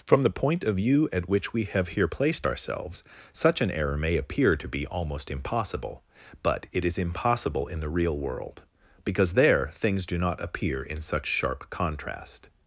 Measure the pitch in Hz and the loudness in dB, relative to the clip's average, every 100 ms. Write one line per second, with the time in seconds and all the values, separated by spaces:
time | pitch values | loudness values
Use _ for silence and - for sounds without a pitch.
0 | - 139 123 - 135 170 113 95 110 143 | 4 4 4 2 0 0 0 0 2 2
1 | 156 92 87 101 - 117 101 98 87 - | 2 0 0 0 0 -4 0 0 0 0
2 | 87 - 147 160 67 60 - - - - | 0 2 0 0 -2 -2 -4 -6 -6 -12
3 | - - - - 165 - 104 - 73 73 | -16 -20 -10 2 2 4 0 0 0 0
4 | 80 82 65 - 120 73 65 67 71 90 | 2 0 0 4 4 4 -2 -6 -4 -4
5 | 78 71 - 71 - 117 107 - 52 - | -4 -4 -6 -6 -4 -2 -2 -4 -6 -10
6 | _ - - - - 62 - 90 101 92 | _ -20 -20 -2 0 0 -2 -2 0 0
7 | 87 85 120 120 82 76 71 80 76 85 | -4 0 2 2 0 -2 -2 -4 -2 0
8 | 85 73 69 62 50 - - _ _ _ | 0 0 -4 -6 -8 -12 -20 _ _ _
9 | - 95 92 101 147 80 67 - 110 98 | -4 2 4 6 6 4 0 -2 0 0
10 | 92 87 90 82 - - 76 67 65 76 | 0 0 0 -2 -6 -4 -2 -2 -6 -4
11 | - 73 - - 67 65 - - 85 73 | -2 -2 0 -2 -2 -4 -10 -4 -4 -2
12 | - 50 - - - _ | -8 -10 -10 -14 -16 _